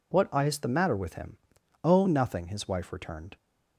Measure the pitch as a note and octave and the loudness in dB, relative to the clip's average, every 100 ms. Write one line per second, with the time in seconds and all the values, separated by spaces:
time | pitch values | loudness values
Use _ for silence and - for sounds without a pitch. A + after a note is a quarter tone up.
0 | _ F3 - C#3 D3 C#3+ B2 C#3 F#3 G2+ | _ 2 2 2 0 0 -2 0 0 0
1 | F2 - - - _ _ _ _ D#3 F#3 | -4 -8 -14 -16 _ _ _ _ 4 4
2 | F#3+ D3 B2 F2+ F2 G#2 - F#2 E2+ F2+ | 6 2 2 -2 -6 -8 -4 -4 -4 -10
3 | - D#2+ E2+ - _ _ _ | -10 -12 -12 -18 _ _ _